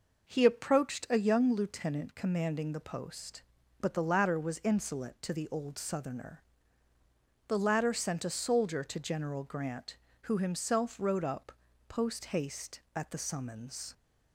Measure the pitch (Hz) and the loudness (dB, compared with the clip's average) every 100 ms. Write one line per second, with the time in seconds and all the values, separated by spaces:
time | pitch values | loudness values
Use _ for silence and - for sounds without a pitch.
0 | _ _ _ - 240 233 - 277 285 - | _ _ _ 6 6 6 4 4 4 -6
1 | - 233 208 226 254 214 202 - 165 147 | 0 2 6 6 6 4 0 -2 -2 -2
2 | - - 190 175 165 151 156 156 - 127 | -4 -4 0 2 0 0 -2 -4 -6 -8
3 | 131 - - - _ _ _ _ 185 - | -8 -12 -14 -16 _ _ _ _ 0 0
4 | 165 180 196 160 160 160 226 214 - 139 | 4 4 4 2 -2 0 2 2 0 -6
5 | 123 - - 160 156 156 143 143 - 151 | -6 -10 -6 -4 -2 -4 -6 -8 -6 -6
6 | 135 123 113 160 _ _ _ _ _ _ | -6 -8 -10 -16 _ _ _ _ _ _
7 | _ _ _ _ - 214 208 214 233 233 | _ _ _ _ -2 2 4 4 2 0
8 | - 170 180 - - 240 208 156 135 160 | -2 -2 -2 -4 2 2 2 -2 -4 -6
9 | - 156 147 143 139 147 139 123 - - | -4 -4 -2 -6 -6 -4 -4 -6 -12 -20
10 | _ _ - 208 185 175 - 226 233 - | _ _ -2 0 0 -2 0 0 0 -2
11 | 196 190 156 135 - - _ _ _ - | 0 0 -2 -4 -10 -20 _ _ _ -2
12 | 233 - - 175 143 - - - _ 160 | -2 -4 -4 -4 -2 -8 -12 -16 _ -8
13 | 151 156 - 147 123 113 123 - - - | -6 -6 -6 -6 -8 -10 -12 -12 -14 -16
14 | _ _ _ | _ _ _